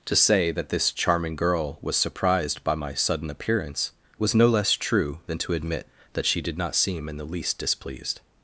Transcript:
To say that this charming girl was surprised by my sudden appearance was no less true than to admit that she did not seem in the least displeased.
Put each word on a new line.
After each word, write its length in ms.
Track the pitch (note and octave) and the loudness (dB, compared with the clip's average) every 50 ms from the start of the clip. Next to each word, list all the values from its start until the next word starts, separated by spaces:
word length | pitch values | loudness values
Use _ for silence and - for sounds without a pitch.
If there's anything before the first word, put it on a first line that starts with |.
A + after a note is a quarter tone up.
| _ | _
To 100 | - C#3 | 0 2
say 360 | - - - G#2+ G2 F2 E2+ | 2 4 4 4 4 4 2
that 180 | D#2+ F2 D#2+ - | 0 -2 -4 -2
this 220 | - E2 - - | -2 -2 -2 -2
charming 460 | - - - F#2+ F2 E2+ E2+ D#2+ D#2+ | -2 0 2 2 2 2 2 -2 -2
girl 420 | D2+ - F2 F2+ E2+ D#2 D2 C#2+ - | 0 2 2 2 2 0 -4 -6 -6
was 140 | - E2 D#2 | -4 -2 -2
surprised 680 | - - - - - - F#2 F#2 F2+ D#2+ D2 - - _ | 0 -2 -2 -2 0 2 4 4 2 2 -2 -4 -2 _
by 100 | D2+ D#2 | 0 0
my 200 | D#2 D2 C#2+ C#2 | 0 -2 -4 -4
sudden 360 | - - - E2+ D2+ E2 D#2 | -2 0 0 0 -2 -2 -6
appearance 640 | C#2+ - - - A2+ G#2 D#2+ D2 C#2+ - - - _ _ _ _ _ | -8 -4 -2 0 0 0 0 -4 -4 -6 -6 -6 _ _ _ _ _
was 160 | - G#2+ G#2 - | -2 -2 2 6
no 140 | A2+ A#2 | 6 6
less 240 | A#2+ A2+ G#2+ G#2 - | 8 6 4 2 2
true 480 | - - - - A#2+ G#2 D#2+ D2 D#2+ E2 - | 0 -2 0 2 2 2 2 0 -4 -8 -6
than 120 | - E2 E2 | -6 -4 -4
to 140 | - - F2 | -2 -2 -2
admit 340 | D#2+ D#2 E2 E2 D2+ - _ _ _ - _ _ | -2 0 -2 -4 -4 -6 _ _ _ -20 _ _
that 120 | E2 - | -2 -2
she 160 | - - F2 | 0 -2 0
did 160 | D2 E2+ D#2+ | -2 -4 -4
not 180 | - F2 E2+ - | -2 -4 -2 0
seem 320 | - - G2 F#2 D#2+ D2+ | 0 0 0 -2 -4 -4
in 100 | D2+ D2+ | -6 -6
the 80 | D2 D2+ | -6 -6
least 320 | D#2 E2+ F2 D#2 - - | -6 -6 -4 -4 -4 -6
displeased. 640 | - D2+ - - - - E2 C2+ - - - - - _ _ _ _ | -4 -4 -4 -4 -4 -6 -10 -10 -8 -8 -8 -8 -10 _ _ _ _